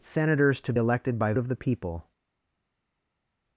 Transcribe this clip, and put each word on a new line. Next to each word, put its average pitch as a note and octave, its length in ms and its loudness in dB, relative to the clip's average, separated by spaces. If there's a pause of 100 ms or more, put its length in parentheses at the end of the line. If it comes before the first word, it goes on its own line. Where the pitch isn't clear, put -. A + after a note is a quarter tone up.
Senators D3 580 2
to B2+ 140 -4
elected A#2+ 420 0
by G#2+ 200 0
of B2 120 -2
the B2+ 80 -2
people. F2 500 -4 (1500)